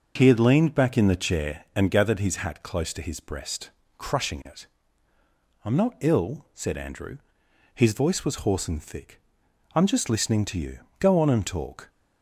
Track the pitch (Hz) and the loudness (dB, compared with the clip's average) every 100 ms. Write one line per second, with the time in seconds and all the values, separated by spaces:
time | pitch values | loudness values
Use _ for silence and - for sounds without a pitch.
0 | _ - 127 113 120 143 165 - 127 123 | _ 4 6 8 6 6 4 2 0 4
1 | 196 92 - 85 73 73 _ 101 98 104 | 2 2 -2 -4 -4 -10 _ -2 2 2
2 | 104 98 98 - 92 73 - 90 80 - | 2 0 -2 -4 -8 -10 -8 -6 -6 -8
3 | 82 76 - 71 - - - _ _ _ | -10 -12 -12 -12 -10 -12 -14 _ _ _
4 | - 135 - 67 - - - _ _ _ | -6 -4 -4 -10 -14 -20 -20 _ _ _
5 | _ _ _ _ _ _ 104 139 240 - | _ _ _ _ _ _ -2 0 0 0
6 | 147 139 87 156 _ - - 73 69 - | 0 2 0 -8 _ -8 -6 -6 -10 -12
7 | - 139 _ _ _ _ _ - 117 104 | -14 -14 _ _ _ _ _ 2 2 4
8 | 147 - 151 - 107 95 - 78 - 73 | -2 0 -4 -4 -2 -2 -4 -8 -8 -16
9 | - - _ _ _ _ _ 156 196 262 | -16 -20 _ _ _ _ _ 0 2 0
10 | - 110 - 107 104 90 67 65 _ _ | 0 -2 0 0 0 -6 -8 -12 _ _
11 | 190 185 151 117 92 90 65 - - _ | 2 4 2 2 -2 -6 -8 -12 -20 _
12 | _ _ | _ _